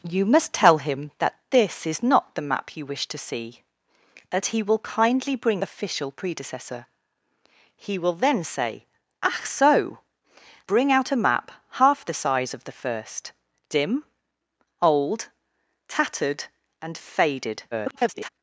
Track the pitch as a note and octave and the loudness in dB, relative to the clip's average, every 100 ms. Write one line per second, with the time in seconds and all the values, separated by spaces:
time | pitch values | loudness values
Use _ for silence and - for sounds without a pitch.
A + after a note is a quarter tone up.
0 | F3 F#3 G3 D4 - - G3+ D#3+ C3 C3+ | -4 -2 4 4 2 6 6 6 0 -6
1 | D3 _ D#3+ _ _ C4 G#3 - D#3+ D#3+ | -8 _ -4 _ _ 2 2 -2 -6 -2
2 | A#3+ C4+ - - D3 C3+ - - C#3 C#3 | 2 2 0 -8 -4 -4 -4 -12 -10 -8
3 | - D3 - A#2+ A2+ A#2+ _ _ _ _ | -8 -10 -8 -8 -8 -16 _ _ _ _
4 | _ - _ F#3 - A3 G3+ A3 - - | _ -20 _ -4 -2 -2 0 -2 -2 0
5 | A3+ B3+ C#4 C4 A#3 G3+ F#3 - G3 - | 2 2 -2 -2 -2 -2 -4 -6 -8 -6
6 | C#3 - F#3 D#3+ C#3 B2+ - A#2+ B2 _ | -8 -6 -8 -8 -10 -12 -12 -14 -14 _
7 | _ _ _ _ _ _ _ _ - G3 | _ _ _ _ _ _ _ _ -6 0
8 | F3 E3+ C4 A#3+ D#3+ - A#2+ G#2+ _ _ | 0 2 2 2 -2 -4 -4 -6 _ _
9 | _ _ - - - - C#4 A3+ A2 - | _ _ -4 -4 -10 4 6 6 2 -10
10 | _ _ _ _ - - - G#3 C#4 C4+ | _ _ _ _ -20 -20 0 2 4 2
11 | B3+ C4 D#3 A#2+ - - _ - C4+ C#4+ | 2 0 2 0 -4 -20 _ 4 4 4
12 | - D#3 D3 C3 B2+ C3 - - C3 A2+ | -4 -4 0 0 -2 -8 -12 -8 -4 -4
13 | - - - _ _ _ _ D3 D3 C4+ | -6 -16 -16 _ _ _ _ 0 0 -2
14 | - _ _ _ _ _ _ _ E3+ D3 | -6 _ _ _ _ _ _ _ 4 4
15 | C#3+ A3 - _ _ _ _ _ _ - | 0 -4 -8 _ _ _ _ _ _ -2
16 | D4+ - C#3+ D3 - _ _ _ E3 E3 | -2 -2 -4 -4 -12 _ _ _ -14 -14
17 | - - E3 C3+ A2+ G#2+ - A2+ G#2 - | -8 0 0 0 -6 -8 -8 -6 -6 -2
18 | A#3+ - - _ | -2 -2 -14 _